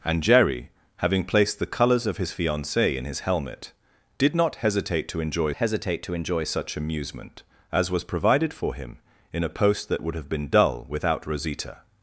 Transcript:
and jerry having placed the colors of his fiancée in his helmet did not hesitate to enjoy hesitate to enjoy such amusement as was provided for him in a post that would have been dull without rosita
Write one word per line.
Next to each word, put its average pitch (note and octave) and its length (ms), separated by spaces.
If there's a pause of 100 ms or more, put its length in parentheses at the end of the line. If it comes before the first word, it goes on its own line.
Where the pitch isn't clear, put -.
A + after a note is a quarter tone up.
and E2 200
jerry F#2 460 (280)
having F#2 280
placed G#2 340
the F#2+ 60
colors A#2+ 420
of F#2+ 100
his F#2+ 140
fiancée D#2 680
in C2 80
his C#2 160
helmet D2+ 520 (440)
did D3 180
not E3 220
hesitate F#2+ 520
to D#2+ 120
enjoy D#2 340
hesitate G#2 480
to F2 120
enjoy E2 300
such - 340
amusement D2+ 640 (280)
as F2+ 200
was F2+ 120
provided B2 500
for C2+ 220
him B1 220 (360)
in E2+ 100
a D#2+ 60
post - 400
that - 120
would D#2 140
have D2 140
been D2 200
dull C#2+ 400
without D2+ 380
rosita D2 500 (260)